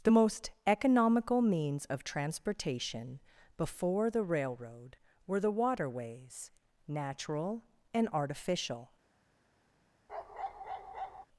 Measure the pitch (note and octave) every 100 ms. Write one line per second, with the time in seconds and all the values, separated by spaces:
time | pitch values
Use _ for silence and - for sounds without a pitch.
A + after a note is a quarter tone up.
0 | - A3+ A3 - - _ - G#3+ C4+ B3+
1 | A3+ A#3 A#3 B3 A#3 E3+ D3 C#3+ - C3+
2 | - D3+ C#3+ - - C3+ D#3+ B2 - A#2
3 | A#2+ C3 - - - - D#3+ - F3+ F#3+
4 | A3+ A3+ F#3+ D#3+ C3+ A#2+ A#2 A#2+ B2+ -
5 | _ _ - G3 G#3+ G#3 A#3+ B3+ D3+ A#2+
6 | A#2 A#2 B2+ - - _ _ _ - D3
7 | C#3+ C#3 - D3+ F3+ A3+ - _ _ A3+
8 | A3+ D#3 C#3+ D3 - F3+ - A#2+ B2 _
9 | _ _ _ _ _ _ _ _ _ _
10 | _ - - - G5 F#5 G5 F#5+ F#5+ F#5+
11 | F#5+ F#5+ -